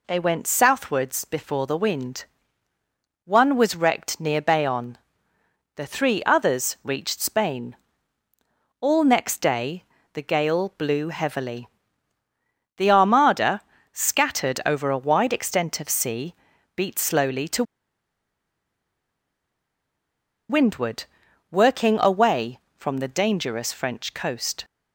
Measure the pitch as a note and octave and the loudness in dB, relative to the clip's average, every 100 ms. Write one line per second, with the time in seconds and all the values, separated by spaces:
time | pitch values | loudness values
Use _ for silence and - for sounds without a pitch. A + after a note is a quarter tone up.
0 | - F3+ E3+ E3 - - B3 C4+ - C#3 | -4 -2 0 -2 -4 2 4 2 -2 -4
1 | C3 - - D#3 - C#3+ C3+ D#3 G#3+ D3+ | -2 -6 -8 -8 -4 -4 -2 -2 0 -2
2 | B2+ B2+ - _ _ _ _ _ _ _ | -6 -10 -16 _ _ _ _ _ _ _
3 | _ _ - G#3+ C4+ C4 A3+ E3+ E3 - | _ _ 2 4 6 4 2 4 0 0
4 | - - D#3 D3+ D3+ D#3+ C#3+ B2 A#2+ A#2+ | -8 -6 -2 0 2 2 2 -2 -6 -16
5 | _ _ _ _ _ _ _ - C#3+ - | _ _ _ _ _ _ _ -14 -12 0
6 | C4 G3 - D#4 F3 B2+ - - C#3+ C3+ | 0 2 2 2 2 0 -4 -6 -6 -6
7 | - - - - G3+ C3 A#2+ B2 _ _ | -6 -6 -2 -2 -2 -4 -10 -16 _ _
8 | _ _ _ _ _ _ _ _ C4+ D#4+ | _ _ _ _ _ _ _ _ 2 4
9 | D4 A#3+ - - D#3+ A#2+ B2 F3+ _ _ | 4 4 0 -2 -2 0 -4 -8 _ _
10 | _ - C#3 D#3 D3+ E3 F#3+ - D3 D3 | _ -14 -2 0 2 0 -2 -4 -2 -2
11 | D3+ D3+ D#3 - B2+ A#2+ A#2+ _ _ _ | -2 -4 -4 -4 -8 -10 -14 _ _ _
12 | _ _ _ _ _ _ _ - G3 G3 | _ _ _ _ _ _ _ -2 4 6
13 | F#3+ B3 C#4+ D3 A2+ G3+ _ _ _ - | 6 6 4 2 0 -2 _ _ _ -6
14 | - - C#4+ - C3+ B2+ - D3 C#3 C3+ | -2 0 -2 -2 -4 -2 -2 -2 -2 -2
15 | C#3 D#3+ A#3+ A#3 - A3 E3 - D3+ - | 2 2 2 -2 -2 -2 -2 -8 -6 -4
16 | C3 A2+ D#3 _ _ _ _ - F#3+ - | -4 -4 -8 _ _ _ _ -6 -6 -4
17 | - D#3+ C3+ C3 D#3 - A#3+ _ _ _ | 0 0 0 -4 -6 -4 -4 _ _ _
18 | _ _ _ _ _ _ _ _ _ _ | _ _ _ _ _ _ _ _ _ _
19 | _ _ _ _ _ _ _ _ _ _ | _ _ _ _ _ _ _ _ _ _
20 | _ _ _ _ - D4 B3 - A#2 A2 | _ _ _ _ -2 2 2 0 -6 -6
21 | - _ _ _ _ F3 A#3+ - A3+ G#3+ | -16 _ _ _ _ 4 4 4 2 4
22 | G3 F#3+ A3+ C#3+ A#2 B2+ _ _ D3 C3+ | 2 4 2 2 -4 -10 _ _ -4 -4
23 | C3 F3+ G#3 F#3+ C3+ A2+ A#2+ - C3 A#2 | -4 0 0 0 -2 -4 -6 -6 -6 -6
24 | - - E3+ A#2+ - - - _ _ | -10 -8 -6 -6 -8 -8 -14 _ _